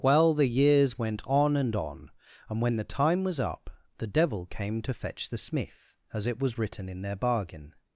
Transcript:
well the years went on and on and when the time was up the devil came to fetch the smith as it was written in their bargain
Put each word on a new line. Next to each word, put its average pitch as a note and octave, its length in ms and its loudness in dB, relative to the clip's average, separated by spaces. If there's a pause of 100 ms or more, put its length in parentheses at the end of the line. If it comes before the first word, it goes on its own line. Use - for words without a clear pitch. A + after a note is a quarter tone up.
well D#3 300 6
the D3 140 4
years C#3 500 4
went A2 300 -2
on C#3+ 280 2
and C3 200 0
on D2 340 -4 (400)
and A2 100 -2
when A#2+ 180 2
the A2 60 -2
time E3+ 400 0
was F3+ 160 -2
up F#2+ 300 -4 (300)
the A2+ 80 -4
devil G#2+ 400 0
came G#2+ 340 -4
to - 140 -4
fetch - 340 -6
the A#2 80 -4
smith - 580 -6 (160)
as G#2 140 -4
it A2+ 140 -2
was B2+ 180 0
written G2+ 320 -4
in F#2 140 -8
their G2+ 120 -4
bargain G2 600 -4 (200)